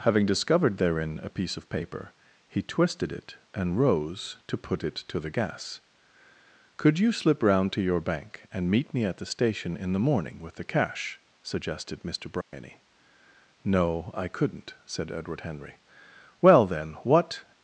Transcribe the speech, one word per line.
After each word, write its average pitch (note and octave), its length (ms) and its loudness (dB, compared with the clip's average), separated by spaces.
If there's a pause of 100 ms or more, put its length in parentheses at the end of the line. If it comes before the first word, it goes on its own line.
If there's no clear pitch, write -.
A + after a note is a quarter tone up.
Having G#2+ 240 4
discovered A2+ 520 2
therein D#2+ 440 0
a F2 80 -8
piece - 280 -6
of - 120 -14
paper, - 460 -8 (320)
he - 160 -4
twisted - 480 -2
it - 260 -12 (160)
and F#2 240 -2
rose F#2 600 0 (100)
to - 100 -4
put - 260 -4
it D#2 120 -4
to - 240 -6
the D#2 100 -6
gas. - 500 -6 (960)
"Could D#3 220 4
you A3 140 4
slip D#3 320 2
round G2 280 4
to G#2 120 -2
your F2+ 180 2
bank - 500 -6
and F2+ 200 0
meet A#2 240 0
me A#2 100 0
at F2+ 120 -2
the F#2 100 -10
station G2 500 -2
in F#2 160 -4
the G2 120 2
morning D2+ 340 0
with E2 160 -14
the - 80 -12
cash?" - 580 -4 (220)
suggested - 600 -6
Mister - 240 -8
Bryany. D#2 540 -10 (840)
"No, F2 520 2
I F#2 120 -4
couldn't," - 460 -4 (140)
said - 240 -8
Edward E2+ 300 -8
Henry. D2 360 -10 (640)
"Well, E3+ 240 10
then, D#2+ 280 -4 (100)
what D#3+ 400 2 (200)